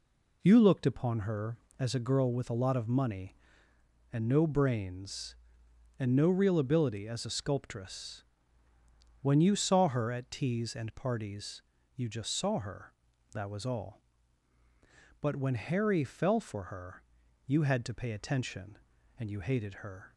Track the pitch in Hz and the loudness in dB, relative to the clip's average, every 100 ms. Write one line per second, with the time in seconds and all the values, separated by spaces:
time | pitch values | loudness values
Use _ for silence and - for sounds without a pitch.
0 | _ _ _ _ 175 240 208 160 139 - | _ _ _ _ 8 10 8 6 0 0
1 | 123 113 101 107 107 117 _ - 131 135 | -2 -2 -4 -4 -6 -8 _ -6 -4 -2
2 | 117 135 127 120 123 120 131 131 113 123 | 0 2 2 0 -2 0 0 0 0 0
3 | 131 95 92 _ _ _ _ _ _ _ | 0 -4 -10 _ _ _ _ _ _ _
4 | _ 117 110 143 160 139 135 113 95 92 | _ -4 2 2 4 2 2 0 -4 -8
5 | 98 - - - - _ - _ - _ | -12 -12 -12 -16 -20 _ -20 _ -20 _
6 | 127 127 165 185 196 175 127 160 139 101 | 2 4 4 4 4 4 4 2 2 -2
7 | 107 117 117 - - 139 - 110 95 - | -8 -8 -6 -6 -2 -4 -4 -14 -14 -14
8 | - - _ _ _ _ _ _ _ _ | -16 -18 _ _ _ _ _ _ _ _
9 | - - 139 143 180 202 - 185 180 123 | -20 -4 2 6 6 4 4 4 4 2
10 | 113 123 120 - 135 117 117 - 110 - | -2 -6 -8 -4 -2 -2 -4 -6 -10 -6
11 | 131 120 104 101 - - _ _ _ - | -4 -4 -6 -10 -12 -16 _ _ _ -6
12 | 120 117 104 - 190 208 98 92 - _ | -6 -6 -6 -2 -2 -2 -4 -12 -18 _
13 | _ _ _ 110 101 104 127 120 95 - | _ _ _ -8 -6 -6 -4 -4 -6 -14
14 | _ _ _ _ _ _ _ _ _ - | _ _ _ _ _ _ _ _ _ -20
15 | - _ 147 139 135 123 - 180 214 185 | -20 _ -4 -2 -2 -4 -2 -2 2 0
16 | 135 - 165 226 - 104 92 92 90 - | -2 -2 0 0 -2 -10 -10 -12 -14 -18
17 | _ _ _ _ - 147 143 131 120 113 | _ _ _ _ 0 2 2 0 -2 -8
18 | 123 104 - 135 120 - 95 - _ _ | -6 -8 -4 -2 -2 -10 -14 -20 _ _
19 | _ - 110 104 92 131 104 95 107 92 | _ -10 -8 -6 -2 -4 -4 -10 -14 -16
20 | - | -20